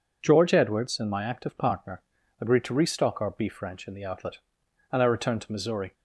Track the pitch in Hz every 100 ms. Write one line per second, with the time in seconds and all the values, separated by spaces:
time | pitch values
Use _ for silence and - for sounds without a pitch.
0 | _ _ - 151 180 180 113 107 123 -
1 | 107 98 107 123 143 - 131 90 - 92
2 | _ _ _ _ 113 127 - 127 165 -
3 | 131 - 104 - 101 - 92 90 - 98
4 | 98 92 92 - _ _ _ _ _ 131
5 | 123 117 - 113 - 107 120 110 92 _